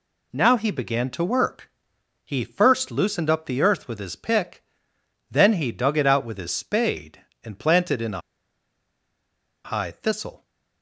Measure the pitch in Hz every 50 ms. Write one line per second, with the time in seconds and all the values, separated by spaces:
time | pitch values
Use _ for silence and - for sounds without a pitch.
0 | _ _ _ _ _ _ - 131 170 226 254 220 208 220 160 127 117 - 113 117
1 | 123 131 - - 170 180 240 262 - - - - - _ _ _ _ _ _ _
2 | _ _ _ _ _ - 143 131 104 - - - 202 254 240 - - - 113 123
3 | 175 208 - - 160 147 156 156 - - 127 127 160 202 196 - - - 117 -
4 | 101 90 - _ - - 233 214 175 - - - _ _ _ _ _ _ _ _
5 | _ _ _ _ _ _ 107 127 170 220 214 170 151 123 101 95 123 139 151 151
6 | 139 139 135 143 123 117 107 98 87 82 - - - _ - 220 240 185 107 92
7 | - - - - _ _ _ _ - 113 101 _ - 156 165 180 180 - 147 110
8 | 113 110 101 87 - _ _ _ _ _ _ _ _ _ _ _ _ _ _ _
9 | _ _ _ _ _ _ _ _ _ _ _ _ _ - 117 107 98 87 82 _
10 | - 220 220 - - - - - _ _ _ _ _ _ _ _